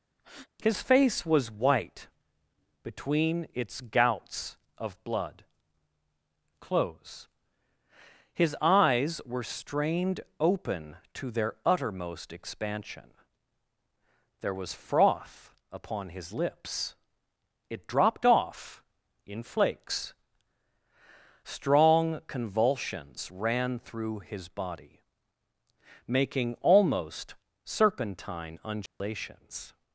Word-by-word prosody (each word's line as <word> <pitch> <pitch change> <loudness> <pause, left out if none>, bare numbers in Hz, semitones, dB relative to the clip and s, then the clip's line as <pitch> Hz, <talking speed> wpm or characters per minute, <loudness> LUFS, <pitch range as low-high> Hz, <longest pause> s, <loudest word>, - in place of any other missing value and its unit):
His 220 -2 +2
face 260 -7 +5
was 150 -8 +3
white 125 +4 +1 0.8
between 160 +3 -1
its 125 +1 -5
gouts 120 -3 +1 0.2
of - - -8
blood; - - -4 1.2
close - - -3 1.1
his 165 -4 +3
eyes 160 -4 +5
were 125 0 -5
strained 165 - -2 0.2
open 155 - 0 0.2
to 130 - -7
their 110 -1 -2
uttermost 95 - -1
expansion. 105 -1 -8 1.3
There 95 - -3
was 95 -2 -6
froth - - +1 0.2
upon 100 -4 -7
his 90 -2 -11
lips; - - -3 0.7
it - - -10
dropped - - +3
off - - +3 0.4
in 105 +3 -8
flakes. - - -1 1.3
Strong 160 +3 +4
convulsions 110 - -1
ran 120 +6 -1
through 110 -3 -6
his 95 -2 -10
body, 90 -1 -9 1.1
making 130 -1 0
almost 200 +3 +4 0.3
serpentine 95 - -1
undulations. 105 0 -7
120 Hz, 80 wpm, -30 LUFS, 100-155 Hz, 1.3 s, face